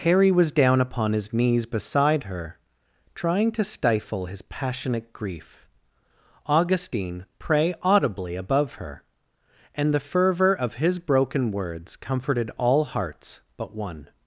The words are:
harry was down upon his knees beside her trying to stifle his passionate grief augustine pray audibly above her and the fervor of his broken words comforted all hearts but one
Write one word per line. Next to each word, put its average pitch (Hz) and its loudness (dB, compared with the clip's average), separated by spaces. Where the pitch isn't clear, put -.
harry 190 4
was 175 4
down 131 4
upon 117 0
his 104 -2
knees 120 2
beside 143 0
her 87 -10
trying 196 0
to 226 -2
stifle 107 -2
his 92 -12
passionate 123 -6
grief 92 -10
augustine 147 0
pray 160 0
audibly 104 0
above 135 0
her 73 -10
and 147 0
the 147 2
fervor 185 2
of 127 -4
his 175 0
broken 131 2
words 87 -6
comforted 127 -2
all 131 2
hearts - -6
but 110 -8
one 85 -8